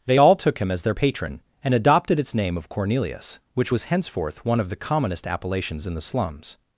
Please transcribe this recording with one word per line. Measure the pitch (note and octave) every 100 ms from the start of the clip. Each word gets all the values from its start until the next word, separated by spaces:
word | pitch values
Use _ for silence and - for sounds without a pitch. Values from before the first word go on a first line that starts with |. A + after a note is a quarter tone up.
They | - C3
all | D3 F#3+
took | D#3+ -
him | F#2+
as | F#2
their | A2+
patron, | G#2 C#3+ - D2+ C2+ _ _
and | C#3
adopted | B2 C#3 D#3+ - D#3
its | C3+
name | A2+ F#2+ F2
of | -
Cornelius, | - G2 B2+ F2+ - - - _
which | - B2
was | A#2+
henceforth | - F3+ F3 - D#2 -
one | A#2+ A#2
of | F#2
the | F2+
commonest | - D#3 A2+ F2 -
appellations | F2 F#2 F#2+ - D2+ F2
in |
the | E2
slums. | - C3 F2+ D2 - - _